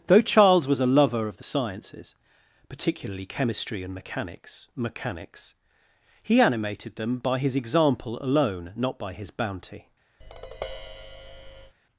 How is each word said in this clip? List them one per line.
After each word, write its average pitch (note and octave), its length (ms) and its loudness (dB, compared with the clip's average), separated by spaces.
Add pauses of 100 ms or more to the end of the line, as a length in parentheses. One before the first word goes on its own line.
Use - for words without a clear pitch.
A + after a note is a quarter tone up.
Though G3+ 140 10
Charles F#3 460 6
was C3+ 120 2
a B2+ 60 2
lover B2+ 420 4
of G#2 100 -10
the - 60 -16
sciences, G2+ 720 -6 (520)
particularly G2+ 580 -6
chemistry A2+ 580 -4
and F#2 100 -8
mechanics - 800 -10
mechanics, - 800 -8 (680)
he A#3 180 4
animated A2 560 0
them A#2 220 -2
by B2+ 200 0
his C3 180 0
example B2 680 2
alone A2 540 0
not B2+ 220 -4
by F#2+ 160 -8
his G2+ 160 -12
bounty. G2+ 600 -8 (2000)